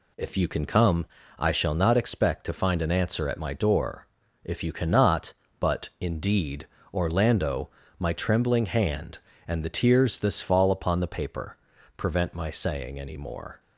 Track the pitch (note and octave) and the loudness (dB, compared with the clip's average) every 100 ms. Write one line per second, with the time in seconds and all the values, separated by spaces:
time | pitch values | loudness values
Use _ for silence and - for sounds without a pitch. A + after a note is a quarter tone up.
0 | _ - - F#2+ F#2 - D2 G#2+ A2+ E2+ | _ -8 -4 -2 -2 -2 2 4 6 4
1 | D#2+ - - - D#2+ D#2+ D#2 D#2 G2+ A#2+ | -2 -12 -20 -2 0 2 0 2 4 4
2 | - - G2 D2+ - - F#2 F2 D#2+ F2+ | 0 0 0 0 -6 -2 0 0 0 0
3 | F2+ - C#2+ - D2+ C#2+ G#2 F2+ A#1+ G1+ | 0 -2 -4 -4 -6 -2 2 2 0 -8
4 | - _ _ _ - E2+ E2 - E2 A2 | -18 _ _ _ -8 -6 -6 -4 2 4
5 | A#2 E2 - - _ _ D#2+ C#2+ - _ | 4 2 -4 -18 _ _ -2 -2 -6 _
6 | F2 D#2+ F#2+ G#2 D2+ C#2 - _ _ F#2+ | -6 -2 0 0 0 -6 -12 _ _ -4
7 | E2+ E2+ A2 A2 D2+ C2 C2+ _ _ _ | 0 2 4 2 0 -2 -6 _ _ _
8 | F2 E2+ - A2 B2 A#2+ G#2 A#2 F#2 C#2+ | -4 -2 0 0 2 0 0 0 0 -2
9 | C#2 - _ _ - E2 D#2 - B2 B2 | -10 -16 _ _ -6 -4 -2 0 4 4
10 | C3 - G#2 - - F#2 F#2+ F#2+ F#2 F2 | 4 0 -2 -2 2 4 4 2 0 0
11 | F2 - D2 A#1+ - - _ _ - - | -2 -4 -6 -8 -12 -16 _ _ -20 -6
12 | F#2 E2 F2 F2 D#2+ - - C#2+ B1+ C#2 | -2 0 -2 -4 -6 -4 -4 -4 -6 -8
13 | C#2 C#2 C#2+ G1+ - - _ | -10 -8 -10 -10 -12 -16 _